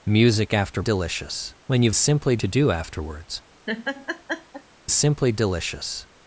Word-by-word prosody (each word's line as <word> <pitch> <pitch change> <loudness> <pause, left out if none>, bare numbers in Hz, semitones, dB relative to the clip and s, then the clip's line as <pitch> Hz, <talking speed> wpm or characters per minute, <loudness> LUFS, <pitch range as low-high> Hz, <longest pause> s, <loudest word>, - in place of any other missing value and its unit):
Music 110 0 +5
after 100 -4 0
delicious, 95 -7 -3
when 125 -2 +2
you've 115 -4 +4
simply 145 -2 +4
to 110 - -2
do 130 +9 +3
afterwards, 80 -1 -6 1.5
simply 145 -4 +4
delicious." 95 -6 -3
110 Hz, 105 wpm, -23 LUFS, 90-125 Hz, 1.5 s, Music